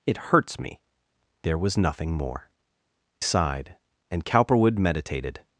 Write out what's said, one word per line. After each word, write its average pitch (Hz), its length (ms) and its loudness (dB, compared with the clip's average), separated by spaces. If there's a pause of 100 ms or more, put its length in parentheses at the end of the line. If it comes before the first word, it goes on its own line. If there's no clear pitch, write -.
It 123 120 0
hurts - 420 0
me. - 200 -12 (640)
There 80 140 0
was 98 200 -2
nothing 82 340 0
more." 67 380 -6 (720)
Sighed, 69 540 -2 (360)
and 85 140 -4
Cowperwood 113 520 4
meditated. 76 640 -2 (200)